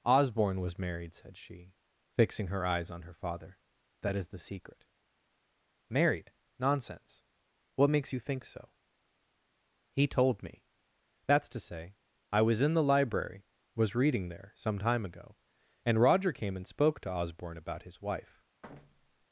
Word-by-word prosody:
"Osborne 115 -7 +4
was 90 -1 -5
married," 85 -2 -5
said - - -18
she, 90 +1 -17 0.4
fixing 105 - +3
her 95 0 -2
eyes 85 -1 0
on 85 -1 -10
her 85 +2 -15
father. 85 +2 -8 0.4
"That 100 -1 -1
is 95 -3 -4
the 95 - -11
secret." 95 +2 -11 1.0
"Married! - - +2 0.2
Nonsense. 135 0 -2 0.5
What 140 +2 +6
makes 150 -2 +1
you 130 - -2
think 130 +1 -5
so?" - - -14 1.2
"He 140 +1 +3
told 130 -4 +2
me. - - -14 0.6
That's 145 +1 +5
to 120 - -7
say, 85 +1 -11 0.4
I 105 +1 +5
was 115 +2 +4
in 150 +3 +4
the 160 -2 +4
library 140 -8 +2 0.3
was 115 -1 +1
reading 125 -8 +3
there, 95 +4 -13
some 110 -3 -2
time 115 +2 +1
ago; 85 -2 -13 0.5
and 115 -2 +3
Roger 185 +9 +6
came 100 -7 -5
and 90 0 -8
spoke 150 +1 +2
to 95 - -6
Osborne 85 -1 -5
about 80 - -8
his - - -17
wife. - - -7
105 Hz, 150 wpm, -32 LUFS, 90-130 Hz, 1.2 s, What